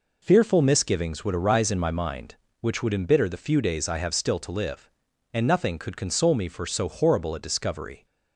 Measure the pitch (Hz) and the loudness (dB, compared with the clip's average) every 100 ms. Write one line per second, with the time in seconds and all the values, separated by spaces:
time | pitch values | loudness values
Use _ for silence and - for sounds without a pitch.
0 | _ _ - 190 220 180 135 143 - 90 | _ _ 6 6 6 4 4 2 2 -2
1 | 82 78 104 90 98 117 104 95 82 85 | -2 -4 -2 0 2 2 2 0 0 0
2 | 82 65 60 - _ _ 117 - 117 101 | -4 -6 -12 -20 _ _ -4 -2 -2 -2
3 | 90 151 98 85 - 151 98 80 76 82 | 2 2 2 -4 0 0 0 -2 -4 -4
4 | 85 - - 92 - 92 87 67 _ _ | -4 -4 -2 -4 -4 -6 -6 -8 _ _
5 | _ _ _ 117 120 175 104 82 - - | _ _ _ -2 2 2 0 -4 -8 -8
6 | 92 - 165 135 87 - 85 - 90 - | -4 2 2 2 -2 -6 -6 -4 -4 0
7 | 165 113 80 80 78 - 104 76 - 69 | 2 2 -2 -8 -6 -4 -4 -6 -10 -14
8 | _ _ _ | _ _ _